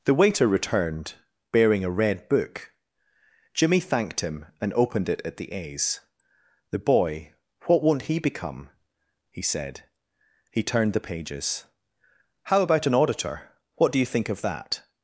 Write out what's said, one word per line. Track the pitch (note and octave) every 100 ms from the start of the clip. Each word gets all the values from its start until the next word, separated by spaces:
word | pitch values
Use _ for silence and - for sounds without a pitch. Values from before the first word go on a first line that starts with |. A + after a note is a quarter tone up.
The | -
waiter | C#3 G3+ G3+ A#2+
returned, | G2 - G#2+ E2+ D#2+ D#2 - _ _ _
bearing | A#2 A2+ G2+
a | F#2
red | F2+ G#2+ F#2 -
book. | C#3 - - - _ _ _ _ _ _ _ _
Jimmy | - D#3+ F3+
thanked | - B2+ G2+ -
him | E2+ D2+ D#2 _
and | G#2
opened | A#2 B2 G#2+ F2+
it | E2
at | E2 -
the | -
A's. | G2 D#2 C#2+ - - _ _ _ _ _ _ _
"The | G2+
boy, | A#2 A#2+ E2+ D#2 D#2 _ _ _ -
what | E3+
won't | D3+ C#3+
he | - D#3+
become?" | D3 - D#2 C2 D2 _ _ _ _ _ _
he | -
said. | - D#2+ C#2 C2+ _ _ _ _ _ _ _
He | A#2
turned | G#2+ A#2+ G#2+
the | G#2
pages. | - E2+ D#2+ C#2+ - - - _ _ _ _ _ _ _
"How | - G3
about | F3 D#3 C#3+
an |
Auditor? | B2 C#3+ A2+ D2+ D2 - _ _ _
What | -
do | C3
you | B2
think | A#2+ G#2+
of | G2+
that?" | G#2 D2 - - _ _